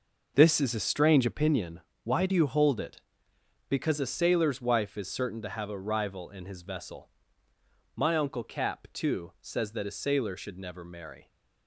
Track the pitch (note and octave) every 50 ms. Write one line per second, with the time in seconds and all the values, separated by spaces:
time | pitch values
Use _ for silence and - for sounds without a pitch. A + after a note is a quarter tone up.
0 | _ _ _ _ _ _ _ C3 D#3 E3 - - D3 A#2+ A2+ A2 - - - -
1 | D3 D#3 D#3+ C#3 A2+ A2+ - - D3+ D#3 D3+ A#2 F2+ E2 E2+ E2+ _ _ _ _
2 | _ A2+ - D#3 F#3 F#3 F#3+ F3+ D#3 C3 A#2+ D3+ D3 D3 B2+ G2+ E2+ - - -
3 | _ _ _ _ _ _ _ _ _ _ _ _ _ _ C#3 C3+ - D#3+ D3 D3
4 | C#3 - - - E3+ F3 F3+ E3+ E3 D3+ B2+ - B2 A#2+ A#2+ A#2 G#2+ - - G#2+
5 | F#2+ - - - B2+ A#2 G2 A2+ G#2 G2 - A#2 G#2 G2+ G#2 G2 F#2+ G#2 G#2+ A2
6 | G#2+ G2+ F#2+ F#2+ F2 D2 G2+ F#2+ F2+ F#2+ F#2+ F2+ F2 F#2+ F#2+ F2+ - - E2 D2
7 | - _ _ _ _ _ _ _ _ _ _ _ _ _ _ _ _ _ _ A2
8 | C#3 D#3+ E3+ D#3+ D3+ C#3 - B2 A2+ - - D3 C3 A2 - _ - - _ -
9 | - D3+ B2 F#2 E2+ E2+ _ _ - - - B2+ A2+ G#2+ G#2+ A#2 G2+ G2+ - -
10 | - D3 C#3+ C#3+ A#2 G#2 F#2 - - G#2+ F2+ F#2+ F#2+ F2+ F2 F2+ E2+ E2+ F2 E2+
11 | E2 D2+ C2+ - - _ _ _ _ _ _ _ _